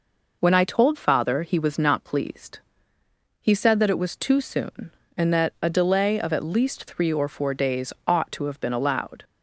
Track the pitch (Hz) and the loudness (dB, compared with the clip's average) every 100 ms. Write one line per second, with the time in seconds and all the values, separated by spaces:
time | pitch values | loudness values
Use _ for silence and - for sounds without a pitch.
0 | _ _ _ _ 175 185 185 - 262 302 | _ _ _ _ 4 4 2 4 4 2
1 | - 135 120 135 170 170 151 147 151 135 | 2 2 2 -2 0 0 0 0 0 0
2 | - 143 - - - - _ _ _ _ | -2 -4 -4 -10 -20 -20 _ _ _ _
3 | _ _ _ _ - 208 233 214 208 185 | _ _ _ _ 0 2 4 4 2 0
4 | 175 - - 277 - - - - 165 _ | -4 -6 0 0 0 -6 -6 -12 -16 _
5 | _ - 170 170 165 _ 170 175 180 190 | _ -2 0 2 0 _ -2 0 2 2
6 | 202 214 160 156 160 196 262 - - - | 0 -2 -2 -4 -2 -2 -2 -6 -14 -4
7 | 170 151 143 - 139 135 135 127 131 - | -2 0 -4 -4 -6 -2 -2 -2 -6 -6
8 | - 175 - - 143 143 127 123 143 131 | -2 0 -2 -6 -8 -4 -4 -2 -2 -2
9 | - - - _ | -6 -14 -20 _